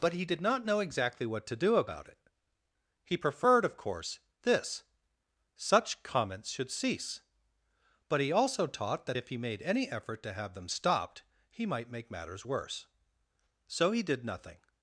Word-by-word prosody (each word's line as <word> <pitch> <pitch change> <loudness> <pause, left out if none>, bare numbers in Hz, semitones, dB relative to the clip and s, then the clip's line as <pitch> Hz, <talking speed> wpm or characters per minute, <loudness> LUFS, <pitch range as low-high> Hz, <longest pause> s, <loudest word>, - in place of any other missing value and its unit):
But 170 +1 +4
he 180 +1 -2
did 175 -1 -1
not 230 +5 +2
know 210 -1 +3
exactly 125 -9 0
what 110 -2 -5
to 120 - -4
do 200 - +5
about - - 0
it. - - -23 0.9
He 180 - 0
preferred, 205 - +6
of - - 0
course, - - -5 0.2
this - - +2 0.7
such - - +4
comments 95 +3 -1
should 130 -1 -4
cease, 260 - -1 0.9
but 150 -4 +3
he 140 +3 +2
also 255 -3 +4
taught 155 +2 -4
that 130 -1 -2
if 125 0 -4
he 125 - -5
made 115 -3 -4
any 255 - +1
effort 110 - -7
to 110 -3 -7
have 100 -3 -7
them 90 -2 -12
stopped - - +1 0.3
he 230 - -5
might 120 - -3
make 115 -1 -10
matters - - -9
worse. - - -4 0.8
So 170 +3 +3
he 230 +1 +2
did 140 - -1
nothing. 115 - -8
145 Hz, 175 wpm, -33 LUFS, -, 0.9 s, preferred